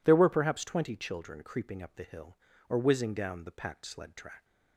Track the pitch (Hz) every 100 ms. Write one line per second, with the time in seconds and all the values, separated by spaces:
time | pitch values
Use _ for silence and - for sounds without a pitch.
0 | - 160 180 160 151 - - 175 156 107
1 | - 87 82 76 - 127 - 95 87 -
2 | - 85 80 - _ _ _ 123 127 131
3 | 117 104 95 90 85 - 90 - - -
4 | 80 - - - _ _ _